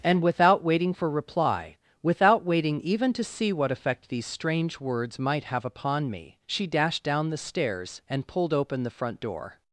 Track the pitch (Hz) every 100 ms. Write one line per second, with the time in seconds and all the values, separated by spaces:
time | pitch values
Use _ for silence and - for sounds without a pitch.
0 | 165 180 170 165 175 196 165 165 180 180
1 | 165 147 - 170 147 95 80 - _ _
2 | 156 175 196 220 175 170 156 151 165 208
3 | 254 240 226 - 214 170 135 131 139 123
4 | _ 123 - - 160 165 165 - 135 120
5 | 120 - 131 147 - 127 123 - 143 143
6 | 143 95 80 _ - - 185 151 160 -
7 | 147 147 160 151 - 185 131 92 90 -
8 | _ 135 - 185 170 147 139 131 120 -
9 | 123 104 117 82 98 - _